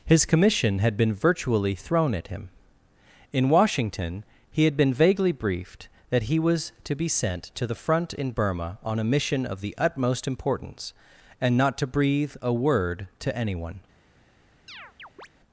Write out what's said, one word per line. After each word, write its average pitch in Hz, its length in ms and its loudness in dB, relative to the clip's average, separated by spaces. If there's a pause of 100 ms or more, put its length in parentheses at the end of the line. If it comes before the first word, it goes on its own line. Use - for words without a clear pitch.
His 160 200 6
commission 160 540 2
had 107 180 2
been 110 160 2
virtually 104 640 0
thrown 160 380 0
at 85 140 -6
him. 95 220 -10 (800)
In 131 180 2
Washington 107 760 2 (280)
he 156 140 2
had 151 100 2
been 135 180 4
vaguely 185 380 4
briefed 95 560 -4 (220)
that 120 140 2
he 147 160 0
was 160 340 0 (100)
to 147 120 -4
be 160 120 -4
sent 92 360 -2 (120)
to 120 120 -4
the 113 80 -4
front 165 380 -2
in 135 180 -4
Burma 95 520 -2
on 110 160 -2
a 110 40 0
mission 131 420 0
of 101 160 -6
the 101 160 -6
utmost 131 500 -2
importance - 680 -6 (460)
and 123 180 2
not 135 200 2
to 143 100 -2
breathe 143 540 0
a 123 100 -2
word 101 560 0 (120)
to - 180 -4
anyone. 92 440 -6 (1700)